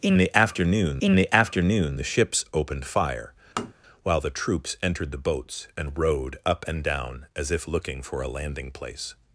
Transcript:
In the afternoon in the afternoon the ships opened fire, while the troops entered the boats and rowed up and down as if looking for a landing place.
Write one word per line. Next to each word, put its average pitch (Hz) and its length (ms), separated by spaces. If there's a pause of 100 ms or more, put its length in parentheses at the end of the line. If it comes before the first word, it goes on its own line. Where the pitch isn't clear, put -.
In 95 160
the 92 180
afternoon 92 640
in 95 160
the 95 180
afternoon 92 640
the 67 60
ships - 400 (120)
opened 73 320
fire, 65 480 (680)
while 82 200
the - 80
troops - 520
entered 85 300
the 71 60
boats 69 580
and 73 220
rowed 69 480
up 85 220
and 80 160
down 67 420 (100)
as 71 140
if 82 180
looking 71 360
for - 180
a 65 80
landing 71 400
place. - 460 (180)